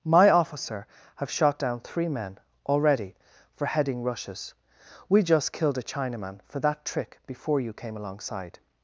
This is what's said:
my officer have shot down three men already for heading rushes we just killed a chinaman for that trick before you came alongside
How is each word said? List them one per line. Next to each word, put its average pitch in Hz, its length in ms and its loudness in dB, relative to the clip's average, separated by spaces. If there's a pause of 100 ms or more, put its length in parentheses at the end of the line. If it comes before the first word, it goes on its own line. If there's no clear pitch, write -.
my 170 260 8
officer 151 580 0 (300)
have 143 120 -6
shot 147 300 0
down 120 220 -4
three 170 280 -4
men 107 300 -6 (280)
already 143 500 2 (360)
for - 140 -6
heading 131 360 -2
rushes 120 520 -6 (540)
we 202 140 6
just 160 300 2
killed 143 260 0
a 123 40 -4
chinaman 110 640 -6
for - 140 -8
that 151 260 0
trick - 400 -6
before 139 340 -2
you 113 140 -4
came 110 220 -10
alongside 98 640 -10 (240)